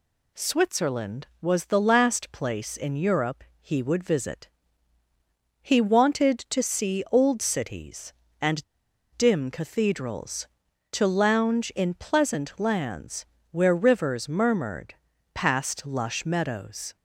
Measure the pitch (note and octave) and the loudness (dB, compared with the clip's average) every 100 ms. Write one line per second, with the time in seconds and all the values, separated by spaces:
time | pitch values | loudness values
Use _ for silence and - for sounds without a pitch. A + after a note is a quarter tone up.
0 | _ _ _ - - D4+ F#4 - D#3 B2 | _ _ _ -8 -4 0 0 0 -2 -2
1 | G#2 A#2+ - _ E3 F3+ - G3+ G#3 A#3 | -6 -8 -12 _ -2 -2 2 2 4 4
2 | B3 - - - C3 G#2+ - - C#3+ C#3 | 4 0 -8 -6 -4 -4 -8 -8 -6 -2
3 | F#3+ F3 A#2+ C3+ - _ _ C#3+ B2 F3+ | 0 0 -2 -6 -18 _ _ -4 -2 -4
4 | F3+ D3+ - - - _ _ _ _ _ | 0 -2 -2 -12 -16 _ _ _ _ _
5 | _ _ _ _ _ _ - B3+ G#3 A3+ | _ _ _ _ _ _ 2 4 6 6
6 | C4+ - C#4 B3+ - C4 A#3+ - G3 F#3+ | 4 4 2 2 -4 -4 -2 -4 -2 -4
7 | - A#3+ C4+ A#3 - C#3+ A2+ F#2 D2+ - | 2 4 4 2 -2 -4 -6 -10 -12 -16
8 | - _ _ _ D3+ D#3 _ _ _ _ | -18 _ _ _ -2 -2 _ _ _ _
9 | _ - A#3+ F3+ C3 - D3+ - G#3+ E3+ | _ 2 4 4 -2 -6 -6 0 0 0
10 | B2+ G2+ - - - _ _ _ _ - | -6 -8 -8 -10 -12 _ _ _ _ 0
11 | G3 F#3 G#3 A3 A3+ A#3 - - F3+ F3 | 2 4 4 4 2 0 -2 -2 -2 -2
12 | - D4+ D4 D#3 C#3+ - A3 G3+ C3 E2+ | 0 2 2 -2 -6 -4 -2 -2 -4 -8
13 | - - - _ _ E3 F3+ F3 A#3 A#3+ | -12 -16 -16 _ _ 0 2 6 4 4
14 | D3 B2 - E3 A#3 G#3+ A#2 D#2+ - - | 0 -4 -4 0 2 2 -2 -6 -12 -20
15 | _ _ _ - D#3+ C3 - - C#3+ C3 | _ _ _ 0 2 2 -2 -8 -6 -4
16 | A#2 - D#3+ E3+ D3+ A2 G#2+ - - - | -4 -4 -2 -2 -2 -6 -10 -12 -14 -14